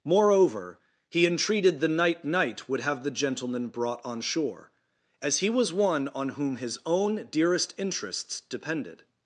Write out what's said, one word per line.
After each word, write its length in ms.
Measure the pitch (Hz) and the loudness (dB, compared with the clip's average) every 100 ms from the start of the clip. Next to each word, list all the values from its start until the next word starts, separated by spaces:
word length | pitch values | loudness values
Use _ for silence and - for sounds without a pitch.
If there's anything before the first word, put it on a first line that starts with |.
Moreover, 760 | 147 190 208 196 180 107 90 82 _ _ _ | 4 4 6 6 6 2 -10 -16 _ _ _
he 180 | 170 170 | 2 2
entreated 520 | 170 - 214 185 147 | 2 2 4 4 2
the 80 | 156 | 0
knight 380 | 160 175 170 | 2 2 0
knight 420 | 143 180 143 104 - | -2 0 0 -4 -6
would 120 | 131 | -4
have 240 | 127 139 | -2 -4
the 80 | 139 | -4
gentleman 560 | 120 139 127 123 123 120 | -2 -2 -2 -4 -4 -6
brought 360 | 117 120 120 | -2 -4 -4
on 180 | 127 117 | -8 -6
shore, 500 | 110 165 139 85 - _ _ _ _ _ | -4 -2 -4 -6 -18 _ _ _ _ _
as 180 | 143 - | -4 0
he 100 | 196 | 2
was 240 | 240 220 | 2 2
one 340 | 175 202 156 139 | 2 2 2 -2
on 200 | 135 135 | -4 -6
whom 280 | 127 143 127 | -2 -4 -2
his 220 | 120 - | -6 -6
own 420 | 165 180 208 214 139 | 0 0 2 -2 -2
dearest 460 | 151 170 180 - - | 2 2 2 -2 -4
interests 640 | 196 - 98 - - - | -4 -4 -6 -10 -10 -12
depended. 600 | _ 120 147 160 117 80 _ _ | _ -8 -4 -6 -6 -14 _ _